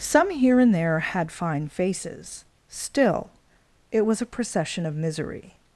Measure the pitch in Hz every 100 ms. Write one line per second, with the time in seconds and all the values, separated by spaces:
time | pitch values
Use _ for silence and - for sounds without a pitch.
0 | - 294 381 311 254 254 247 180 165 160
1 | - 185 160 - 170 147 151 - 185 185
2 | - - - - _ _ _ - - -
3 | 240 - - _ _ _ _ _ _ 220
4 | 214 220 240 - 233 190 156 - 165 151
5 | 160 156 - - 190 _ _